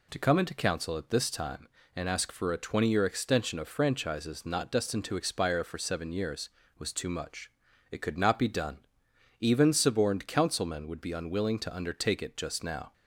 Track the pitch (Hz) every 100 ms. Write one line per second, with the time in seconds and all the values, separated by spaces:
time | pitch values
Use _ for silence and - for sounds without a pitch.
0 | _ 143 - 165 185 - 101 82 - 80
1 | - 117 - - 76 65 - _ _ -
2 | 90 92 - - 92 85 - 107 113 107
3 | 95 - - 127 - 80 78 - 143 135
4 | 82 76 78 76 85 87 78 82 - 107
5 | - 95 - - 92 87 80 80 - 87
6 | 82 90 90 73 - _ _ _ - -
7 | 92 85 73 - - _ _ _ _ -
8 | - 78 101 - 117 92 76 71 _ _
9 | _ _ _ _ 117 120 151 147 147 110
10 | 104 98 - - 165 - 85 78 78 82
11 | 87 82 85 95 107 110 - 92 87 -
12 | 110 98 71 - 76 - 85 76 - _